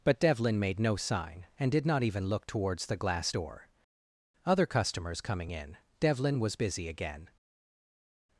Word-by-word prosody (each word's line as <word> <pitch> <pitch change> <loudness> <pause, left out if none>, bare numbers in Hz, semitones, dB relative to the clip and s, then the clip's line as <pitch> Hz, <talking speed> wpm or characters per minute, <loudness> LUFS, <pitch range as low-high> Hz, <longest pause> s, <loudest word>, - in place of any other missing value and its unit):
But 145 - +5
Devlin 120 -10 +4
made 100 0 0
no 110 -1 +3
sign, 90 -3 -3
and 135 -2 +2
did 155 +1 +3
not 150 -4 +3
even 105 -5 0
look 105 +1 -2
towards 95 -5 -2
the - - -2
glass - - 0
door. - - -5 0.8
Other 185 +1 +5
customers 85 - -1
coming 90 -6 -5
in, 80 0 -9 0.2
Devlin 145 -3 +3
was 110 -3 0
busy 95 -6 -2
again. 80 +1 -8
105 Hz, 155 wpm, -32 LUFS, 90-135 Hz, 0.8 s, But